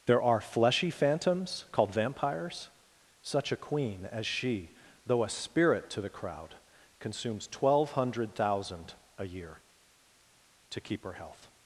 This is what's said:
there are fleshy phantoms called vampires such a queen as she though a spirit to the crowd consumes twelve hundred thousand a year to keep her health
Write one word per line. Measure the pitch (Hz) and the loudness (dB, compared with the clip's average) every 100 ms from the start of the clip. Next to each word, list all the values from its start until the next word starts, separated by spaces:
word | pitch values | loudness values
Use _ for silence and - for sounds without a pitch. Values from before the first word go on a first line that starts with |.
| - | 6
there | 120 | 6
are | 120 113 | 6 4
fleshy | - 117 117 - 175 | 2 4 4 4 -2
phantoms | - 143 160 - 180 185 - - | 2 2 4 2 0 -2 -8 -2
called | - 104 | 2 4
vampires | 107 113 143 143 156 170 - - _ _ _ _ _ | 2 -2 -2 -4 -2 -6 -10 -16 _ _ _ _ _
such | - 143 - | -2 -2 0
a | |
queen | - - 147 127 95 | -6 -2 -2 -2 -4
as | 95 110 | -8 -6
she | 110 - 131 107 82 - - - | -4 -2 -2 -2 -6 -18 -20 -14
though | - 120 | 0 2
a | 104 | 2
spirit | - - 160 170 104 - | -2 -2 4 4 4 0
to | - | -6
the | 98 | -6
crowd | - 95 76 82 - _ - - _ | -6 -8 -8 -14 -18 _ -20 -20 _
consumes | 110 107 123 107 - | -8 -4 -4 -4 -8
twelve | - 135 147 151 | 2 4 4 2
hundred | - 127 113 110 | 0 0 -2 -4
thousand | - 104 98 98 87 82 - _ - | 0 2 2 -2 -10 -12 -18 _ -10
a | |
year | 98 90 82 78 _ _ _ _ _ _ _ _ _ _ _ | -8 -8 -12 -16 _ _ _ _ _ _ _ _ _ _ _
to | - | -12
keep | - 104 | -6 -6
her | 95 | -6
health | - 76 - - _ | -10 -14 -16 -20 _